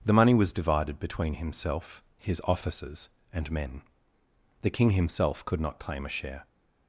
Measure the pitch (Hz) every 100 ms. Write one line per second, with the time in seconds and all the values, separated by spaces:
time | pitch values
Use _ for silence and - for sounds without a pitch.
0 | - 110 117 120 98 - 82 76 76 69
1 | 82 - 80 73 80 - 82 76 - -
2 | _ _ - 85 - 90 - - 67 76
3 | - _ _ 85 76 80 69 67 _ _
4 | _ _ _ _ _ _ 104 - 117 92
5 | 82 - 80 - - 85 78 - - 69
6 | 69 - 69 67 - _ _ _